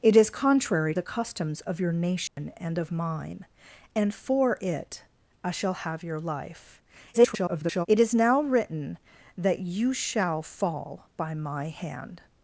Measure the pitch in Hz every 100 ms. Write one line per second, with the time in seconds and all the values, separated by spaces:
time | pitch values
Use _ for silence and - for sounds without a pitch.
0 | 226 214 214 - 269 277 - 170 156 165
1 | 170 - 226 - 156 151 - 175 175 170
2 | 175 180 - - 147 - 165 165 160 165
3 | 165 156 147 175 180 _ - - - 226
4 | 208 - - 269 254 - 190 156 - -
5 | - _ _ _ 180 - 196 185 165 160
6 | 170 156 165 143 - 165 - - _ -
7 | - 226 240 - 180 156 165 185 170 220
8 | 226 233 233 269 294 254 - 156 147 170
9 | _ - - - 185 175 180 185 247 262
10 | - 226 180 160 160 - 180 151 - 147
11 | - - 160 156 151 143 151 160 165 135
12 | - 175 _ _